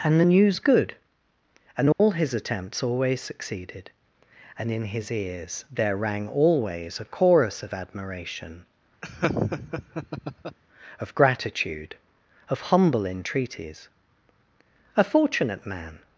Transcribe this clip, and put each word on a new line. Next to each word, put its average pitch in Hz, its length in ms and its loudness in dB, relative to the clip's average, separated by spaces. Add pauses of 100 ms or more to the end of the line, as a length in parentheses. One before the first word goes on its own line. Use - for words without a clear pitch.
And 156 160 4
the 165 60 6
news 190 360 6
good, 214 340 4 (800)
and 139 140 2
all 202 240 4
his 165 200 0
attempts 104 520 -4
always 127 360 -2
succeeded, - 720 -12 (640)
and 113 140 -4
in 113 140 -2
his 104 260 -6
ears 90 640 -6
there 107 240 0
rang 104 320 -2
always 120 720 0
a - 40 -10
chorus 156 600 4
of 98 80 -8
admiration, 90 920 -10 (2250)
of - 160 -10
gratitude, 101 800 0 (520)
of - 240 -4
humble 156 340 4
entreaties. 92 840 -6 (1080)
A 208 60 4
fortunate 170 640 2
man. 82 320 -10 (200)